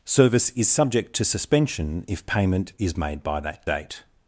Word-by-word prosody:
Service 125 Hz, -3 st, +5 dB
is 120 Hz, -3 st, +2 dB
subject 130 Hz, -8 st, +2 dB
to -, -, +1 dB
suspension 85 Hz, -, 0 dB
if 95 Hz, -3 st, -7 dB
payment 95 Hz, -2 st, 0 dB
is 90 Hz, -4 st, -3 dB
made 75 Hz, -3 st, -5 dB
by 75 Hz, 0 st, -3 dB
that 75 Hz, +1 st, -10 dB
date. -, -, -5 dB
95 Hz, 170 wpm, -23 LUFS, 80-120 Hz, -, Service